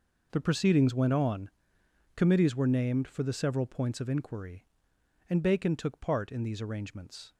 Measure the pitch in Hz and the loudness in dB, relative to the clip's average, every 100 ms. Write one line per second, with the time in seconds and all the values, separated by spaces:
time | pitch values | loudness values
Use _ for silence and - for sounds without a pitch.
0 | _ _ _ 151 - 156 190 160 131 123 | _ _ _ -2 0 2 4 6 4 4
1 | 131 139 135 101 98 _ _ _ _ _ | 2 2 0 -4 -10 _ _ _ _ _
2 | _ - 175 185 165 123 131 127 123 127 | _ 0 4 6 4 2 2 2 2 0
3 | 131 - 135 127 147 131 127 - 123 117 | -2 -4 -4 -2 -2 -2 -4 -2 -4 -4
4 | 123 139 - 110 92 90 _ _ _ _ | -4 -4 -4 -12 -10 -14 _ _ _ _
5 | _ _ _ 175 175 190 185 160 147 - | _ _ _ 0 2 2 0 -2 -4 -6
6 | - 135 101 127 113 107 110 107 101 101 | -2 -2 -2 -6 -4 -4 -6 -6 -8 -10
7 | 90 - - | -16 -18 -20